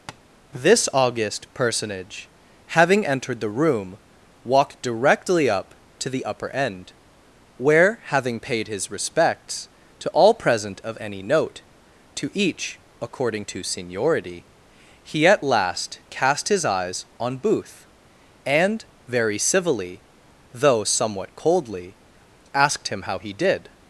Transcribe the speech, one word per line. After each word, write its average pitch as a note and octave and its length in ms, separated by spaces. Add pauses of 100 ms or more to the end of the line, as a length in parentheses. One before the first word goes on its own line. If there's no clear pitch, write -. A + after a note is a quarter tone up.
(560)
This E3 380
august A#2+ 580
personage, G#2 760 (360)
having F3+ 380
entered C3 360
the A2 100
room, G#2+ 480 (460)
walked C3+ 400
directly C#3 680
up F#2+ 240 (240)
to - 120
the B2+ 140
upper G#2 280
end, G#2 400 (680)
where D#3+ 460
having B2 360
paid A2+ 280
his G#2 200
respects - 800 (300)
to - 120
all G3+ 260
present G#2+ 460
of A2 180
any G2+ 240
note, C3+ 400 (500)
to - 200
each - 460 (220)
according A2 440
to F#2 180
seniority, F#2 840 (560)
he D#3 240
at F#3+ 180
last G#2+ 680
cast C#3 400
his F#3+ 160
eyes F#2 400 (120)
on B2+ 200
Booth, C3+ 500 (580)
and F3+ 380 (240)
very A#2 300
civilly, G#2+ 680 (480)
though B2 320
somewhat G2+ 540
coldly, A2 580 (580)
asked - 360
him G2+ 140
how F#2+ 160
he G#2+ 120
did. A2+ 400 (180)